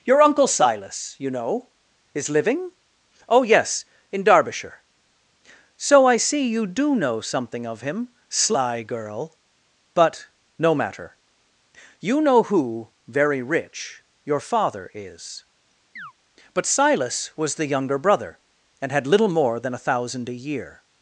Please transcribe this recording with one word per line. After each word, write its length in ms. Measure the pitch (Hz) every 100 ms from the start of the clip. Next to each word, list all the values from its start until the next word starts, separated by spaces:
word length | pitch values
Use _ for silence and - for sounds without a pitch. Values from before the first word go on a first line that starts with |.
Your 180 | - 277
uncle 260 | 294 294 269
Silas, 680 | - 131 107 98 - - -
you 100 | 135
know, 400 | 127 117 220 - _ _ _ _
is 140 | 147 139
living?' 420 | 151 165 302 359 _ _ _ _ _ -
'Oh 140 | 233
yes, 420 | 226 196 110 - - _ _
in 120 | 196
Derbyshire.' 600 | 196 175 117 - - - _ _ _ _ _ _ _ - _ _
'So 300 | - 277 262
I 100 | 233
see 320 | - 294 254
you 160 | 226
do 300 | 208 180 294
know 260 | 262 139 113
something 460 | - 139 120 123 117
of 140 | 110
him, 280 | 131 196 247 _ _
sly 540 | - - 147 123 120
girl! 540 | 107 117 107 107 160 _ _ _ _ _ _
but 340 | - 160 - - _ _ -
no 160 | 160
matter. 440 | 151 107 - - _ _ _ _ _ _ - - _
You 220 | 170 285
know 220 | 302 247
who 480 | - 196 127 113 110 _ -
very 340 | 127 147 139
rich 600 | 123 127 87 - - - _ _
your 160 | - 147
father 500 | - 233 175 104 90
is; 500 | 107 98 85 - - _ _ _ _ _ - - _ _ _ _
but 100 | -
Silas 720 | 180 - 294 240 123 - - -
was 200 | 156 -
the 100 | 147
younger 320 | 139 135 139
brother, 400 | 170 185 95 - _ _ _ _
and 120 | 139
had 160 | 143 131
little 200 | 202 220
more 300 | 165 131 117
than 160 | 127
a 100 | 123
thousand 440 | - 127 123 127 120
a 60 |
year. 500 | 123 139 139 80 - _ _